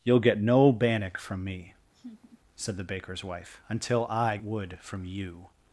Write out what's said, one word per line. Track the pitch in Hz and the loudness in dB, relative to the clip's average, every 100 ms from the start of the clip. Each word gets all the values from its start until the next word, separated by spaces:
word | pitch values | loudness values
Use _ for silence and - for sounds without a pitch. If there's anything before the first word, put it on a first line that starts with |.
"You'll | 120 123 | 6 6
get | 113 104 | 6 4
no | 107 127 139 | 4 6 6
bannock | 113 120 110 95 - | 6 2 2 -4 -10
from | - 98 | -10 -8
me", | 95 92 90 _ _ _ 247 220 - - _ - | -6 -10 -14 _ _ _ -20 -20 -20 -20 _ -10
said | - 95 | -8 -8
the | |
Baker's | 87 95 - 92 | -6 -8 -8 -12
wife, | 95 87 85 - _ | -10 -10 -12 -20 _
until | 113 - 120 | -6 0 -2
I | 117 113 117 104 | 0 0 0 -2
wood | 104 110 95 87 | -6 -6 -8 -12
from | - 98 | -12 -10
you." | 92 98 95 85 92 _ _ | -8 -8 -10 -12 -20 _ _